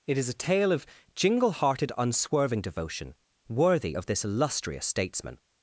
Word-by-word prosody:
It 140 -2 0
is 135 -2 0
a - - -3
tale 190 - +2
of 160 -4 0 0.3
jingle 235 +5 +4
hearted, 145 -3 0
unswerving 125 0 +1
devotion, 80 -8 -7 0.3
worthy 160 - +2
of 90 0 -6
this 105 -2 0
illustrious 115 +6 -1
statesman. - - -3
135 Hz, 150 wpm, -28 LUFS, 115-165 Hz, 0.3 s, jingle